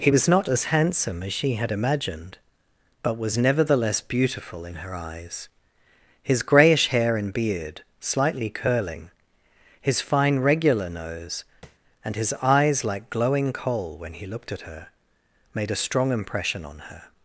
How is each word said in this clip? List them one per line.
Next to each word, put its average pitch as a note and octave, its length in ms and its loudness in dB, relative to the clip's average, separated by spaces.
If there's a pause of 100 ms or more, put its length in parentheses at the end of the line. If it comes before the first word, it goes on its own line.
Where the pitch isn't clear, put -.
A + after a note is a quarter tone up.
He - 80 6
was C#3 220 6
not F#3 180 4
as - 240 0
handsome D3+ 540 0
as G2 80 -6
she C3+ 220 -2
had A2 180 -2
imagined, G2+ 640 -2 (640)
but A#2 160 -2
was A2 180 -2
nevertheless C3 640 2
beautiful B2 640 -2
in F2 120 -10
her F#2 180 -10
eyes: E2+ 540 -10 (760)
his B2+ 180 2
greyish D3+ 460 6
hair A#2 300 2
and G2+ 160 -2
beard, F#2+ 500 -4 (160)
slightly C3+ 500 -2
curling, F#2 600 -2 (720)
his C3 200 0
fine, C#3+ 380 2
regular C#3 500 2
nose, E2 540 -10 (600)
and G#2+ 120 -4
his A2 260 -2
eyes C#3 420 4
like G#2 240 -4
glowing C3+ 420 0
coal G2 460 -4
when D#2+ 160 -10
he F#2+ 140 -10
looked F#2 260 -8
at - 160 -10
her, E2 220 -14 (640)
made G#2+ 160 -4
a G2+ 140 -2
strong C3 300 0
impression G2 500 -4
on D2+ 140 -14 (100)
her. E2 160 -18 (200)